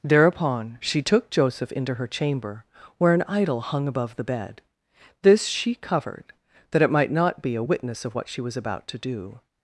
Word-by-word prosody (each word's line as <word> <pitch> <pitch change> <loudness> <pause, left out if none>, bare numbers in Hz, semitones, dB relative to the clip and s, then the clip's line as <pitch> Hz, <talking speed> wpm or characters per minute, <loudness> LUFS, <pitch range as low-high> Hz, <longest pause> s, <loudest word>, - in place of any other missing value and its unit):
Thereupon 150 -7 +4
she 150 - 0
took 215 - +2
Joseph 130 -5 0
into 130 -1 -3
her 125 0 -6
chamber, 115 -7 -4 0.3
where 175 -1 +5
an 175 +1 +3
idol 190 -11 -1
hung 140 +2 -3
above 120 -4 -4
the - - -6
bed. 125 -3 -7 0.6
This 205 +2 +8
she 235 +2 -1
covered, 420 - -5 0.4
that 160 - +3
it 155 - +6
might 145 -3 +3
not 170 +3 +1
be 125 -3 -3
a 115 - -3
witness 120 0 -3
of 125 - -7
what - - -6
she - - -7
was 120 -1 -7
about - - -6
to - - -8
do. 120 -2 -9
135 Hz, 195 wpm, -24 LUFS, 120-165 Hz, 0.6 s, This